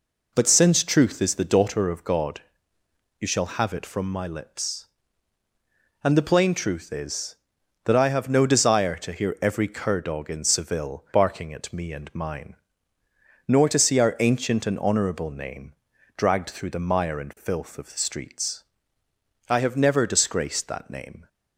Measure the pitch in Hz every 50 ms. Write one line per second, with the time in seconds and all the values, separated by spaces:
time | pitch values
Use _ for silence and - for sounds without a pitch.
0 | _ _ _ _ _ _ _ - 117 - - - 175 175 165 - - - - 160
1 | 131 110 - - 104 95 - - 92 85 - 98 101 104 - 107 98 90 85 85
2 | _ - 90 82 76 73 71 - _ _ _ _ _ _ _ _ _ _ _ _
3 | _ _ _ _ 107 101 - 104 90 92 - - 117 101 98 85 - - - 104
4 | 95 95 95 95 92 87 80 78 - _ _ - - - - - - _ _ _
5 | _ _ _ _ _ _ _ _ _ _ _ _ _ _ _ _ _ _ _ _
6 | - 139 147 156 147 - 180 175 185 185 175 - - 107 90 82 - - 78 73
7 | 73 73 - - - - - _ _ _ _ _ _ _ _ _ _ - 113 127
8 | 135 135 135 135 120 131 131 131 135 135 135 123 - 120 110 107 98 87 82 82
9 | - - 87 - 104 95 - - - 104 - - 107 98 - - - 110 101 90
10 | - - 78 76 76 - 80 78 76 - - - 82 - 87 80 73 69 69 67
11 | _ _ - 104 98 92 - - 87 78 76 69 - - - 87 87 82 76 71
12 | 73 73 _ 85 82 78 76 69 - - - _ _ _ _ _ _ _ _ _
13 | _ _ _ _ _ _ _ _ _ - 127 139 151 147 - 143 - - 135 127
14 | 120 113 - - 117 117 127 127 - - 120 110 - 107 98 - - 101 107 107
15 | 101 92 85 - 82 78 71 69 69 67 69 67 67 73 _ _ _ _ _ _
16 | _ _ _ - 107 95 95 98 87 - - - - 87 80 87 87 90 92 92
17 | 90 82 78 73 71 71 - - - - 92 80 71 - - - 73 - - -
18 | - - - 76 64 - - - - - - - _ _ _ _ _ _ _ _
19 | _ _ _ _ _ _ _ _ _ _ 123 120 131 127 117 135 139 139 139 143
20 | 120 95 101 - - - - 90 73 71 - - - - - - - - - 67
21 | - - - 80 80 _ _ _ _ _ _